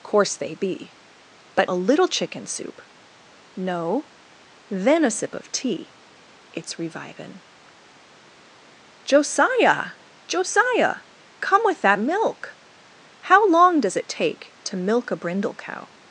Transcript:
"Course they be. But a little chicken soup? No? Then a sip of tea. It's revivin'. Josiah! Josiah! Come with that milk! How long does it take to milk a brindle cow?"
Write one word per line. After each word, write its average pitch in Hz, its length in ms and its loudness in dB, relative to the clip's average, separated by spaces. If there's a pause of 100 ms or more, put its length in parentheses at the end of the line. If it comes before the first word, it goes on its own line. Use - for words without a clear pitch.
"Course - 320 2
they 143 200 -10
be. 180 420 -6 (560)
But - 160 0
a 185 80 -2
little 262 320 2
chicken - 400 -6
soup? - 340 -12 (760)
No? 185 540 -4 (600)
Then 254 360 2
a 226 60 2
sip - 240 -6
of - 160 -12
tea. - 460 -6 (540)
It's - 240 -12
revivin'. 160 680 -12 (1600)
Josiah! 285 880 2 (340)
Josiah! 370 720 0 (380)
Come 392 240 2
with 381 180 0
that 202 180 4
milk! 339 580 -2 (640)
How 403 280 4
long 339 300 6
does 202 180 0
it - 120 -6
take - 440 -4 (120)
to - 100 -8
milk 208 360 -2
a 180 60 -2
brindle 175 380 -4
cow?" - 360 -14 (200)